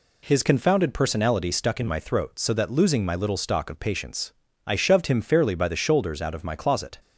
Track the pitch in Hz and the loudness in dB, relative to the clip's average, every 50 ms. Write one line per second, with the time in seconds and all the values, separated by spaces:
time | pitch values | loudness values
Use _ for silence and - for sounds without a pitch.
0 | _ _ _ _ - - 143 131 - - 143 117 - 180 190 196 180 147 - - | _ _ _ _ 0 2 2 2 4 2 2 4 4 2 4 4 2 0 0 0
1 | 139 123 - 110 107 120 120 98 85 87 87 - - 120 110 - 120 113 78 78 | 0 0 2 2 2 2 2 0 0 -2 -4 -2 -2 -2 -2 -2 -4 -2 -4 -4
2 | - - 127 104 76 - _ - - - 113 110 107 78 120 147 202 190 151 117 | -4 -2 -2 -2 -2 -2 _ -6 -4 -2 0 0 -2 0 2 2 2 2 2 0
3 | 98 87 85 87 101 104 98 90 - - 104 80 73 - 78 _ - 110 98 - | 0 -2 -2 -2 -2 -2 -2 -4 -2 -2 -2 -2 -2 -4 -12 _ -6 -4 -4 -4
4 | - 60 - - - - _ _ _ _ _ _ _ - 107 - - - 190 190 | -8 -10 -10 -10 -10 -10 _ _ _ _ _ _ _ -4 -2 -2 4 4 4 4
5 | 165 - 135 113 101 - 156 165 156 110 90 80 90 87 82 - - - 156 147 | 4 2 0 0 2 2 2 2 4 2 0 0 -2 -2 -2 -2 0 2 2 2
6 | 92 85 78 73 80 80 80 80 82 85 78 - - 143 139 117 - - - - | 2 -2 -6 -4 -6 -6 -6 -6 -8 -8 -10 -4 0 0 0 0 -4 -10 -16 -20
7 | _ _ _ | _ _ _